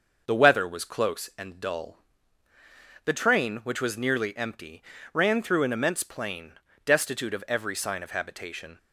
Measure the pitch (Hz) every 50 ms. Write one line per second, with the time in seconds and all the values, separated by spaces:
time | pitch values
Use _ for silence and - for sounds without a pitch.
0 | _ _ _ _ _ - 113 110 139 143 127 113 92 87 85 85 - - - -
1 | 113 101 82 - - - _ - 98 95 87 92 92 95 87 82 80 - - _
2 | _ _ _ _ _ _ _ _ _ _ _ - - - - - - - - -
3 | _ 156 156 - - 226 247 208 131 113 104 117 110 120 123 - 127 120 110 113
4 | 123 131 131 123 110 104 101 - 117 113 - - 85 78 80 - _ - - -
5 | - - _ 156 180 208 220 233 214 - 185 160 143 127 120 113 131 160 180 -
6 | - _ - - 117 104 92 85 82 80 - - _ _ _ _ _ - 147 156
7 | - - 131 120 127 110 104 98 101 - 120 113 107 104 98 - - 107 98 90
8 | 87 - - 95 87 87 - - 95 85 82 - - 80 82 - _ _